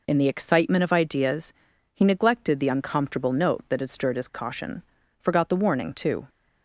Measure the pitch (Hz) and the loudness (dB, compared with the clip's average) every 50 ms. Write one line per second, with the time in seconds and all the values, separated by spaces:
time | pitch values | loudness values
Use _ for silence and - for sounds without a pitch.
0 | _ - 151 139 139 139 - - - - 170 165 165 - 180 180 180 170 175 170 | _ 0 2 2 2 2 0 -2 0 4 4 4 4 4 2 2 2 2 2 2
1 | 165 160 - 139 131 131 139 160 - - _ _ _ _ _ _ _ _ _ _ | 2 0 0 -2 0 -2 -2 -4 -8 -14 _ _ _ _ _ _ _ _ _ _
2 | 196 196 196 185 220 226 240 - _ - 147 139 139 135 127 135 - - - 147 | 2 2 4 4 2 2 2 2 _ -2 0 2 0 0 0 0 -4 -2 -2 -2
3 | 143 - - 131 127 127 127 135 175 165 135 - - _ 135 131 135 127 - - | -2 -2 -4 -2 -2 0 0 2 0 0 0 -2 -4 _ -4 -4 -4 -8 -6 -2
4 | - 131 120 120 127 - - - 120 120 131 - - - - - - _ _ _ | -2 -2 -2 -2 -6 -8 -10 -10 -8 -8 -8 -8 -10 -10 -10 -12 -14 _ _ _
5 | _ _ _ _ _ 190 180 175 165 _ 180 185 208 202 147 127 95 80 - - | _ _ _ _ _ 0 2 2 2 _ 0 0 2 2 0 0 -2 -6 -8 -4
6 | - 156 117 78 - - _ _ _ _ _ _ | -4 -2 -2 -2 -6 -12 _ _ _ _ _ _